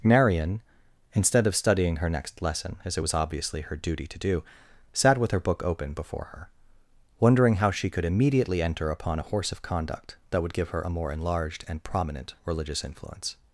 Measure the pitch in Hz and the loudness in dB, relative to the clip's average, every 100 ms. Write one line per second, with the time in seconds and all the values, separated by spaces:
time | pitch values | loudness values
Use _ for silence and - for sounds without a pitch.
0 | 110 123 123 85 78 107 _ _ _ _ | 6 6 6 4 0 -4 _ _ _ _
1 | _ 110 95 123 107 - - 95 87 80 | _ 0 4 4 2 2 2 2 2 0
2 | 85 80 - - 85 78 - - 95 - | -2 -2 -6 -6 -6 -4 -8 -10 -6 -4
3 | 78 80 78 78 - 78 - 78 - 78 | -2 -2 -2 -4 -6 -8 -8 -6 -4 -4
4 | - - 98 87 - - - - - - | -6 -4 -2 -2 -4 -20 -20 -20 -8 4
5 | 135 131 117 95 95 82 87 85 71 76 | 4 4 2 0 0 -2 -2 -4 -6 -8
6 | - - - - - _ - - _ _ | -8 -10 -12 -16 -18 _ -20 -20 _ _
7 | _ _ 117 127 123 98 104 92 95 92 | _ _ 6 8 6 6 2 0 -2 -2
8 | 82 95 139 135 117 90 82 82 78 76 | 0 4 4 4 0 0 0 -2 -4 -4
9 | 87 80 - 104 - - - 87 78 - | -2 -4 -2 -4 -4 -8 -4 -4 -2 -8
10 | - - _ 92 82 87 85 85 90 85 | -12 -20 _ -2 0 -2 -2 -4 -4 -4
11 | 78 78 85 85 80 - - 78 - 98 | -4 -2 -2 -2 -2 -8 -8 -8 -4 -2
12 | 82 71 - - - 80 76 71 69 - | -2 -6 -12 -10 -6 -4 -4 -6 -8 -12
13 | - - - - _ | -16 -12 -12 -12 _